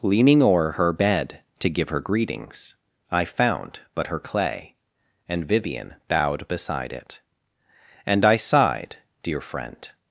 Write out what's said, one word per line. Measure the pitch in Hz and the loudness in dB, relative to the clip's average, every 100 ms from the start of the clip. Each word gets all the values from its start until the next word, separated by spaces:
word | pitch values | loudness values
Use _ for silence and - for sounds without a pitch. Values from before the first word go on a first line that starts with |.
Leaning | 101 104 131 147 | 2 4 6 6
o'er | 123 90 80 | 6 4 0
her | 78 85 | 0 0
bed | 80 101 92 65 - _ _ | 2 2 2 -4 -12 _ _
To | 92 | -2
give | 82 78 | -2 -2
her | 73 | -4
greetings, | 73 110 113 57 55 - - - _ _ _ | -2 -2 -2 -6 -10 -10 -10 -12 _ _ _
I | 87 | -2
found | 87 - 120 69 50 - _ | -2 0 0 0 -8 -16 _
but | - 80 | -6 -4
her | 82 | -6
clay, | - 104 87 90 85 _ _ _ _ _ - | -4 -2 -2 -4 -14 _ _ _ _ _ -6
And | 87 | -6
Vivian | 76 110 87 60 50 - _ | 0 0 0 -8 -12 -18 _
bowed | 80 73 73 76 | 0 2 -2 -6
beside | 87 - 73 62 | -6 -4 -6 -6
it. | 64 - - _ _ _ _ _ _ _ - | -12 -14 -20 _ _ _ _ _ _ _ -12
And | - 101 | -2 4
I | 107 113 | 4 4
sighed, | - 151 104 57 - - _ _ | 4 4 4 0 -10 -18 _ _
"Dear | - 73 | -4 -4
friend! | - 71 58 - - _ _ | -6 -10 -10 -12 -14 _ _